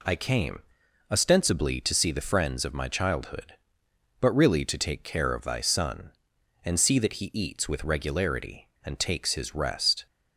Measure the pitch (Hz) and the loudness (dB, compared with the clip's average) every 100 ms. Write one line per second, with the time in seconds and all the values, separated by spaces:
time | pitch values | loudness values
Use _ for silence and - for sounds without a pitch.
0 | - 87 - 127 69 50 - _ _ _ | -2 -2 0 0 0 -6 -16 _ _ _
1 | _ 107 - 185 - 85 73 64 - - | _ 0 6 6 6 2 0 0 0 0
2 | 87 69 - 98 73 64 76 69 64 - | 0 -2 0 2 2 -2 -4 -4 -4 -2
3 | 95 80 - - - - _ _ _ _ | 0 0 -4 -12 -12 -20 _ _ _ _
4 | _ _ 127 120 151 78 67 - - 71 | _ _ 2 6 6 4 0 -4 -4 -4
5 | - 82 67 60 62 60 - - 78 85 | -4 -2 0 -2 -4 -4 0 0 0 -4
6 | - _ _ _ _ _ 87 87 - 135 | -14 _ _ _ _ _ -2 2 4 4
7 | 107 - 98 110 87 - - 73 78 78 | 2 -2 -6 -4 -6 -6 -4 -4 -2 -2
8 | 76 73 92 64 - - _ _ - 71 | 0 0 0 -2 -6 -16 _ _ -10 -4
9 | - 85 - - 64 76 67 - - - | -4 -2 -2 -4 -6 -2 -4 0 0 0
10 | - _ _ | -6 _ _